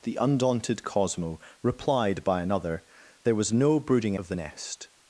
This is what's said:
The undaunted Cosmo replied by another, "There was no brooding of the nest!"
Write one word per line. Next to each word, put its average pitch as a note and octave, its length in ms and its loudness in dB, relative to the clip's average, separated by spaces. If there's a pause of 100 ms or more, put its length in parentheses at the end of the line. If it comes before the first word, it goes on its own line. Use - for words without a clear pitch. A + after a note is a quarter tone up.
The A#2 120 -6
undaunted B2 680 0
Cosmo F2 560 -2 (220)
replied A#2+ 600 0
by F2+ 180 2
another, F2 420 -2 (420)
"There A#2 100 4
was G#2 160 0
no C#3+ 280 4
brooding A2+ 380 2
of F#2+ 100 -6
the F#2+ 80 -4
nest!" - 540 -10 (220)